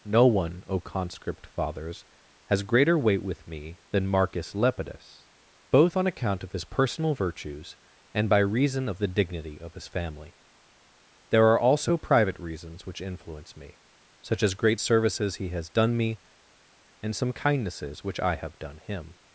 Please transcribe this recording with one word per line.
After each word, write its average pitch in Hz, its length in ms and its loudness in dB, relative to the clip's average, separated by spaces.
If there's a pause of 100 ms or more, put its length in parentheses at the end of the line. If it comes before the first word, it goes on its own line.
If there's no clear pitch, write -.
No 110 220 6
one, 92 400 2
O 95 140 -2
conscript - 640 -6
fathers, 78 600 -6 (400)
has 98 180 0
greater 139 340 4
weight 107 240 2
with 90 260 -8
me 80 340 -12 (100)
than 98 160 0
Marcus 95 480 0
Lepidus, - 760 -4 (400)
both 160 260 6
on 185 120 0
account 104 360 -2
of 95 100 -10
his 90 120 -6
personal 156 480 -2
virtues 78 640 -6 (360)
and 107 140 0
by 101 120 6
reason 127 500 0
of 92 80 -6
the 101 100 -2
dignity 82 540 -4
of 82 140 -14
his - 120 -14
family. 78 500 -8 (920)
There 110 180 6
are 110 120 6
also 143 380 2
private 110 420 2
reasons 82 460 -10
which 90 140 -10
influence 85 560 -10
me, 73 240 -18 (420)
such - 200 -2
as 98 140 2
great 110 260 2
services 110 560 0
he 95 140 -6
has 85 200 -6
done 113 280 2
me, 113 220 -2 (840)
and 107 140 -4
some 123 180 -2
kindnesses 110 680 -4
which 95 160 -6
I 90 160 0
have 80 240 -10
done 76 200 -12
him. 82 360 -10 (200)